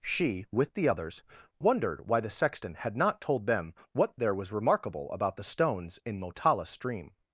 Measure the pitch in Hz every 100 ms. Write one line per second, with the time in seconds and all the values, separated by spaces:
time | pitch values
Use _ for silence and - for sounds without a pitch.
0 | - - 160 92 90 107 147 - 151 90
1 | 80 - _ - - _ 180 247 110 73
2 | - 113 110 - 151 - 98 80 117 107
3 | 196 - - 135 104 110 82 - - 131
4 | 214 - 113 98 98 104 117 202 - 78
5 | 71 95 98 - 101 - 160 98 85 -
6 | 120 98 90 - 160 113 85 - 127 110
7 | 78 _ _